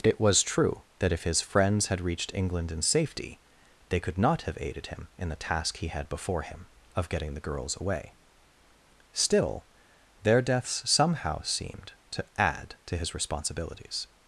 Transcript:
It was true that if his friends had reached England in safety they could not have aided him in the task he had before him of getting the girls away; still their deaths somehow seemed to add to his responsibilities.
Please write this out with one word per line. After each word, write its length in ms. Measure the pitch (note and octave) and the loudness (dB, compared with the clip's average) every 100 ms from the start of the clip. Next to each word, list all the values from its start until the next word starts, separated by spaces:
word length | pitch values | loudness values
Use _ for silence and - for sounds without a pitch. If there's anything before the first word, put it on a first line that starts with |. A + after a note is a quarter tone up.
It 160 | - - | 4 4
was 220 | G#2+ F#2 | 4 4
true 400 | - - F#2+ - - _ | 2 2 0 0 -12 _
that 120 | F#2 | 0
if 120 | E2+ | 0
his 180 | F2 D#2 | 0 0
friends 460 | - G2+ G2 G#2 - | 2 4 4 4 2
had 140 | F#2 | 0
reached 320 | F2 E2+ - | -2 -2 -4
England 380 | G2 F#2 F2 E2+ | -2 -2 -2 -4
in 100 | D#2+ | -2
safety 580 | - D#3 D#3+ - - - _ _ _ _ - | 2 2 0 -4 -8 -14 _ _ _ _ -2
they 100 | F2+ | -2
could 180 | - F2 | 0 2
not 260 | A#2+ E3 | 2 2
have 140 | - - | -2 -6
aided 280 | D2 C#2 - | -6 -8 -10
him 220 | - D#2+ - | -12 -12 -6
in 120 | F2+ | -6
the 60 | |
task 420 | D2+ - E2 D#2+ - | -6 -2 -2 -2 -4
he 100 | D#2+ | -6
had 200 | D2 C#2+ | -6 -6
before 340 | D#2+ - F2 | -6 -4 -4
him 240 | - - - - _ | -6 -12 -16 -20 _
of 140 | - F2 | -4 -2
getting 260 | E2 D2+ | -4 -4
the 60 | C#2+ | -6
girls 360 | - D2 B1 - | -6 -6 -6 -4
away; 340 | F#2 E2+ - - _ _ _ _ _ _ _ _ _ | -2 -4 -6 -20 _ _ _ _ _ _ _ _ _
still 520 | - - A2 F2 G1+ - _ _ _ _ _ | -2 4 4 4 -2 -10 _ _ _ _ _
their 180 | A2 A#2+ | 6 6
deaths 420 | B2+ B2+ - - | 6 0 0 -6
somehow 560 | - - D#3+ D#3+ - D#2 | 2 4 4 4 -2 -4
seemed 500 | - - - - - - _ | -4 -4 -6 -10 -16 -18 _
to 140 | - - - | -8 -6 0
add 380 | F#2+ C2 D2 - | 0 0 -12 -16
to 120 | - E2 | -6 -4
his 180 | E2 | -4
responsibilities. 920 | D2+ - D2+ - D#2+ E2 - - - - _ | -4 -4 -4 -4 -6 -8 -10 -10 -10 -10 _